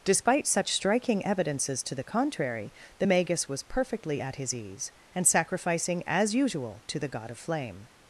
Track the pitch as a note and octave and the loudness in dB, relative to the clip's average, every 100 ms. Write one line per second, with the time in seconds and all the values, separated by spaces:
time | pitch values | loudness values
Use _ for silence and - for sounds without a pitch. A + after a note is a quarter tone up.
0 | - F#3+ - C#4+ - - F#3 - F#3+ A#3 | 4 4 6 4 4 2 2 0 2 2
1 | - G#3 - G3 D#3+ C#3 - C3 - C3+ | 2 0 2 0 0 0 -2 -2 -4 -6
2 | - A3 C#4+ - C3+ A2+ G#2+ - - - | -2 0 0 0 -4 -4 -8 -14 -20 0
3 | G3 F3+ F3 E3+ - C#3 - B3+ B3+ A3 | 4 4 4 0 -2 -6 -2 -2 0 -4
4 | D#3+ C#3+ C3 - C3 B2 G2+ G2 - - | -4 -4 -4 -6 -6 -6 -8 -10 -12 -12
5 | - F3+ F3 F#3 D#3+ F3+ F3+ E3+ - F3 | -10 2 4 4 2 -2 0 0 0 -2
6 | - F3 G#3+ A3+ C#4 D#3+ A#2+ G2+ - D#3 | 0 2 2 2 2 0 -6 -8 -8 -4
7 | C#3+ B2 A2+ A#2+ - D#3+ B2 F#2 G#2+ - | -4 -6 -8 -10 -4 -4 -4 -10 -16 -20